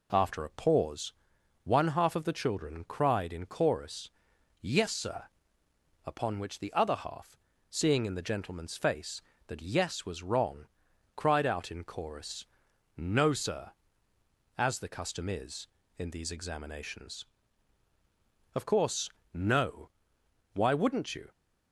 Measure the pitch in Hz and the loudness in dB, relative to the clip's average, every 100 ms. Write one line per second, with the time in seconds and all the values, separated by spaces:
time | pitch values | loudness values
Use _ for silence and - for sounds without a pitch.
0 | _ 98 92 - 76 - - 151 78 71 | _ 4 4 0 -8 0 4 4 4 -4
1 | - _ _ _ _ _ - 127 165 151 | -10 _ _ _ _ _ 2 4 4 4
2 | 165 170 156 - 131 98 76 80 - - | 2 2 -2 0 0 -2 -6 -10 -10 2
3 | 147 117 87 85 90 - 165 90 71 - | 4 4 2 -4 -8 2 2 2 -4 -12
4 | - _ _ _ _ _ 92 151 220 - | -12 _ _ _ _ _ 0 2 2 -2
5 | - - - _ _ _ _ _ _ _ | -4 -6 -12 _ _ _ _ _ _ _
6 | - - 113 104 101 - 101 - 214 - | -12 -4 -2 -2 -6 -6 -2 2 2 0
7 | - - - _ _ _ _ - 160 135 | -4 -10 -16 _ _ _ _ 2 4 4
8 | 110 90 87 104 - 90 82 - 151 76 | 2 -2 -2 -2 -2 -8 -8 0 0 0
9 | - - _ _ - - 85 139 110 - | -6 -12 _ _ -12 -8 0 0 0 -4
10 | - 82 87 123 98 71 73 _ _ _ | -8 -8 0 2 2 -2 -18 _ _ _
11 | _ - 151 147 143 90 - 85 85 - | _ 0 4 4 4 0 -4 -8 -6 -8
12 | 78 76 - - - _ _ _ _ - | -8 -8 -10 -12 -14 _ _ _ _ -6
13 | 87 113 151 139 - 73 - _ _ _ | 0 4 4 4 -2 -6 -10 _ _ _
14 | _ _ _ _ _ - 127 - 98 - | _ _ _ _ _ 0 0 0 -8 -8
15 | 90 - 90 90 65 - - _ _ - | -6 -4 -4 -4 -6 -14 -14 _ _ -8
16 | 87 82 82 85 90 78 76 73 73 - | -6 -4 -6 -6 -6 -8 -8 -10 -10 -12
17 | 65 - - _ _ _ _ _ _ _ | -12 -14 -16 _ _ _ _ _ _ _
18 | _ _ _ _ _ 127 - 214 147 - | _ _ _ _ _ -6 2 4 4 0
19 | - _ _ 85 98 135 110 - - _ | -6 _ _ -2 2 4 2 -6 -20 _
20 | _ _ _ _ _ 95 113 143 240 262 | _ _ _ _ _ 2 4 4 2 0
21 | 147 - - _ _ _ _ | -4 -10 -12 _ _ _ _